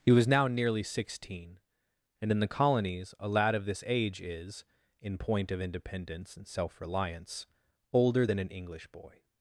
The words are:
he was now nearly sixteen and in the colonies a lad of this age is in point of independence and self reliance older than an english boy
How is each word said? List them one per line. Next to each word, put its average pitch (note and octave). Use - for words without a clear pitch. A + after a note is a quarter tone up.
he B2
was A#2+
now C3+
nearly A#2+
sixteen F2+
and A2
in G#2+
the G#2
colonies G2+
a G#2
lad G#2
of G2+
this G2
age A2+
is F2
in G2+
point G2+
of F#2
independence F2+
and -
self -
reliance E2+
older B2
than G#2
an F#2+
english F2
boy -